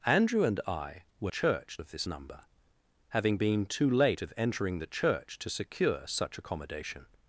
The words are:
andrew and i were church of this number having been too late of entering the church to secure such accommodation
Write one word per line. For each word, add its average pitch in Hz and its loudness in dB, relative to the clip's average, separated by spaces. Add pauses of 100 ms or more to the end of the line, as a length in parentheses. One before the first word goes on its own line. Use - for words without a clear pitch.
andrew 214 4
and 107 2
i 78 -6 (160)
were 95 -2
church - -2
of 80 -12
this - -6
number 69 -10 (680)
having 107 2
been 107 2
too 139 2
late 123 4
of - -8
entering 101 0
the 78 -6
church - -2
to - -6
secure - -2
such - -6
accommodation 76 -8 (220)